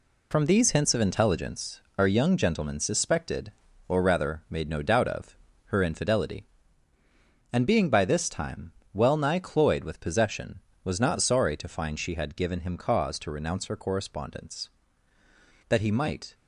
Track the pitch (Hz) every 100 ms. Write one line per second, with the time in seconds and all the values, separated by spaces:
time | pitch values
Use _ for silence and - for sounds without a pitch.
0 | _ _ _ 156 143 208 247 147 147 123
1 | 101 - 110 78 64 - - - _ -
2 | 98 104 156 190 92 78 76 71 - 104
3 | - 165 - 69 110 _ _ - - 92
4 | 92 85 73 78 _ 82 73 76 76 117
5 | - 50 - _ - _ _ 101 87 80
6 | 82 110 73 - - _ _ _ _ _
7 | _ _ _ _ _ 123 127 226 175 110
8 | 95 170 - - 71 - 85 - _ 95
9 | 120 156 143 175 180 151 143 76 73 -
10 | - 92 107 - - - _ _ 95 90
11 | 127 139 - 127 95 73 85 - 78 78
12 | - 82 76 - 87 87 87 87 - 113
13 | 71 78 - 73 78 92 - 104 - 95
14 | - - 64 - - - - _ _ _
15 | _ _ _ _ _ _ _ 113 107 107
16 | 151 78 - _